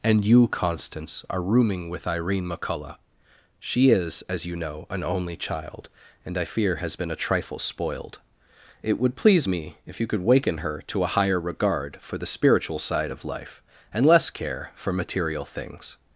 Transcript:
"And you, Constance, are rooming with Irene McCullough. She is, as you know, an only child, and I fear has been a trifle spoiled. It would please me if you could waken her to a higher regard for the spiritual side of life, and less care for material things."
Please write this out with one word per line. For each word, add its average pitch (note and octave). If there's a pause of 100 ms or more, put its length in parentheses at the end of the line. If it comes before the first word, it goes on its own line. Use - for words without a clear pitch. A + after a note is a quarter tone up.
"And G#2+
you, A#2+
Constance, -
are F#2
rooming G2+
with F2
Irene F2+
McCullough. E2 (600)
She C3
is, F2
as F2
you F2
know, D#2+
an F#2
only F2
child, - (360)
and F2+
I F2
fear F#2+
has E2
been E2+
a D#2
trifle -
spoiled. - (640)
It A2
would B2+
please F#3
me E2
if -
you A#2
could G2+
waken G2+
her D#2
to F#2+
a F2
higher G2
regard E2
for -
the -
spiritual F#2+
side D#2
of -
life, - (280)
and A#2+
less E3
care C#2
for -
material E2
things." - (180)